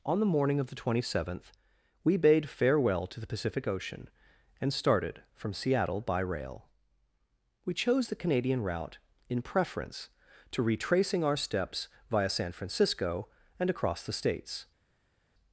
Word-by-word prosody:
On 165 +7 +1
the 215 -3 +4
morning 140 -2 +3
of 135 - -1
the - - -12
twenty 120 0 0
seventh, 90 +2 -3 0.5
we 165 +5 +5
bade 155 -3 +6
farewell 125 - +3
to 95 - -11
the 110 - -9
Pacific 110 - -3
Ocean - - -5 0.5
and - - 0
started - - +2
from 110 - -6
Seattle 110 -3 +1
by 95 -5 -1
rail. 75 -8 -6 1.0
We 180 - -2
chose 245 +5 +3
the 215 - -4
Canadian 130 -8 +1
route 85 -5 -5 0.3
in 120 -1 -1
preference 185 +5 -2 0.4
to 130 - 0
retracing 175 - +2
our 145 0 +2
steps 145 - -2 0.2
via 100 -3 +2
San 85 -2 -1
Francisco - - 0 0.3
and 180 0 +1
across 85 - -1
the - - -6
States. - - -2
125 Hz, 145 wpm, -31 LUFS, 95-160 Hz, 1.0 s, bade